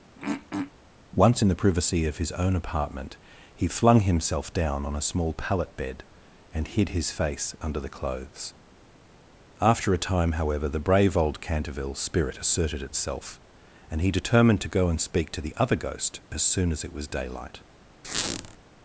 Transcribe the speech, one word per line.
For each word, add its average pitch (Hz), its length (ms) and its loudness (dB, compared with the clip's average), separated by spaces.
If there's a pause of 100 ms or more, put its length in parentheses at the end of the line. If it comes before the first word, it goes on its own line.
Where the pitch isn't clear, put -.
(1160)
Once 110 280 6
in 104 60 6
the 90 80 4
privacy 85 500 2
of 76 100 -4
his 80 160 -4
own 92 240 0
apartment, 73 640 -6 (360)
he 87 140 0
flung 117 320 6
himself 85 540 0
down 71 320 0
on 73 100 -4
a 73 40 -4
small 82 340 -2
pallet - 420 -4
bed, 65 280 -8 (500)
and 80 120 -2
hid 104 220 0
his 85 220 -2
face - 500 -4
under 76 180 -4
the 69 100 -6
clothes. - 640 -8 (1040)
After 104 320 4
a 90 60 4
time, 85 340 2
however, 76 380 0
the 76 180 -2
brave 95 260 6
old 78 240 2
Canterville 69 560 -4
spirit - 440 -2
asserted 78 420 -2
itself, - 600 -8 (480)
and 80 100 -2
he 92 100 4
determined 113 520 4
to - 100 -8
go 92 160 4
and 82 100 2
speak 82 340 0
to - 100 -6
the 76 160 -6
other 120 180 2
ghost - 440 -6 (100)
as 76 120 -4
soon 87 300 0
as 78 100 -4
it - 120 -10
was 73 140 -8
daylight. 64 540 -8 (1200)